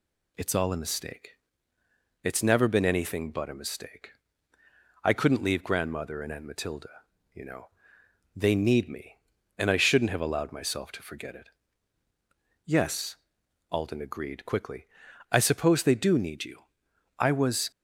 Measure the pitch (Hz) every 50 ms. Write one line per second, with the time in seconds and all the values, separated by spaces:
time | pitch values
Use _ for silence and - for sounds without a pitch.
0 | _ _ _ _ _ _ _ - - - - 95 92 92 90 82 78 - - -
1 | - - - - - - _ _ _ _ _ _ _ _ _ _ _ _ _ _
2 | _ _ _ _ - 92 - - 110 110 113 120 123 113 104 104 95 92 90 90
3 | 85 - - 82 80 80 76 80 73 71 69 69 73 - - - - - - -
4 | - - _ _ _ _ _ _ _ _ _ _ _ _ _ _ _ _ _ _
5 | - 95 - - - 147 135 117 113 98 95 90 - - 98 90 82 80 80 78
6 | 76 73 76 73 73 76 76 73 76 71 71 - - 95 76 71 - - - -
7 | _ _ _ _ _ _ _ - 69 65 65 65 - _ _ _ _ _ _ _
8 | _ _ _ _ _ _ _ 101 101 104 104 98 98 117 123 120 - - 69 64
9 | - - - _ _ _ _ _ _ _ _ - 101 101 95 92 - - - 131
10 | 120 104 92 87 82 78 78 73 73 67 71 73 71 - - 73 69 - - -
11 | - - - 69 - - - - - - _ _ _ _ _ _ _ _ _ _
12 | _ _ _ _ _ _ _ _ _ _ _ _ _ - 151 156 92 - - -
13 | - - - _ _ _ _ _ _ _ _ _ _ _ - 82 80 - 76 73
14 | 73 69 - - 76 69 69 - - - - 104 - - 67 64 - _ _ -
15 | - - - - - _ - 123 - - 139 - - 165 165 147 - 143 127 113
16 | - 196 185 131 95 82 76 73 - 67 - - _ _ _ _ _ _ _ _
17 | _ _ _ - - 135 147 135 139 127 113 - - - _ _